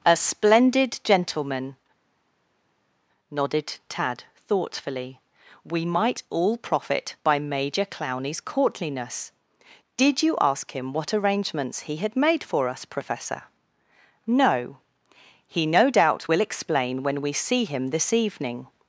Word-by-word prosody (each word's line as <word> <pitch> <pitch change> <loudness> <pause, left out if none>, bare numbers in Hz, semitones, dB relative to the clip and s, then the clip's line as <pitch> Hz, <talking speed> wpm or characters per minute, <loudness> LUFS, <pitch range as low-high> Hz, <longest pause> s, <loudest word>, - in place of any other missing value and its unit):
"A 170 0 +8
splendid 240 +8 +5
gentleman," 145 -9 +1 1.5
nodded 145 +1 -3
Tad 125 -1 -3
thoughtfully. 130 -9 -4 0.4
"We 165 0 -3
might 175 +8 0
all 195 +7 +1
profit - - -3
by 150 -2 +4
Major 145 +5 -1
Clowney's 135 -5 -5
courtliness. 145 - -3 0.6
Did 275 +3 +4
you 320 +1 +3
ask 140 -1 +1
him 130 0 -6
what 155 +5 -4
arrangements 200 -10 -1
he 150 - -6
had 215 +6 -4
made 305 +3 +3
for - - 0
us, - - -7
Professor?" - - -6 0.9
"No. 230 - +3 0.7
He 165 -2 -1
no 180 - +6
doubt 165 - +3
will 165 +3 +3
explain 130 -11 -1
when 140 +1 -2
we 145 0 -2
see 250 +11 +1
him 135 - -4
this 160 - 0
evening. 155 - -1
160 Hz, 120 wpm, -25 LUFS, 140-215 Hz, 1.5 s, A